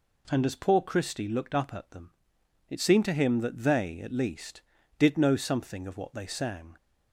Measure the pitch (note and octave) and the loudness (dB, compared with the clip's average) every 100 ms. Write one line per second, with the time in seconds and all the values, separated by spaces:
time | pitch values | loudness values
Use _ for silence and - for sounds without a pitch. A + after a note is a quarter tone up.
0 | _ _ - C#3 B2+ - - F#3+ F#3 F3 | _ _ -4 0 0 -2 2 2 2 -2
1 | - - G#2 A#2 C3+ C#3+ C#3 G#2 - F2+ | -2 -6 -4 -4 -2 -4 -4 -12 -14 -18
2 | E2+ _ _ _ _ _ _ C3+ - G3+ | -18 _ _ _ _ _ _ -4 4 4
3 | G#3 D3+ C3 A#2+ A#2+ B2 B2+ C#3 F2+ E2 | 4 2 2 2 0 -2 2 2 0 -8
4 | G2+ B2 A#2+ D#2 - - _ _ _ _ | -6 -2 -2 -4 -16 -18 _ _ _ _
5 | D3 C#3+ C#3 C3+ - C3 - G2 F#2+ F#2 | 4 6 4 4 0 -4 -4 -10 -10 -10
6 | - A2 F#2+ - B2+ F2+ D#2+ E2 _ _ | -10 -10 -10 -6 -6 -8 -14 -20 _ _
7 | _ | _